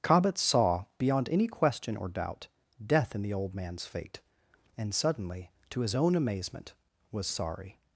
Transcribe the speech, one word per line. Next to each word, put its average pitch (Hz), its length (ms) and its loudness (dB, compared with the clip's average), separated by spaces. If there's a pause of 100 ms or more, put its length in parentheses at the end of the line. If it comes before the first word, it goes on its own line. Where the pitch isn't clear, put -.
Cobbett 180 360 6
saw, 95 480 4 (120)
beyond 131 320 2
any 196 180 2
question - 480 0
or 98 120 -6
doubt, 90 400 -6 (360)
death 139 300 2
in 104 80 -2
the 101 120 -2
old 95 200 -2
man's 90 320 -6
fate, - 360 -8 (560)
and 107 180 -4
suddenly, 92 560 -2 (180)
to 123 120 -4
his 107 120 0
own 165 220 4
amazement, 110 580 -2 (380)
was 101 160 -4
sorry. 95 500 -6 (180)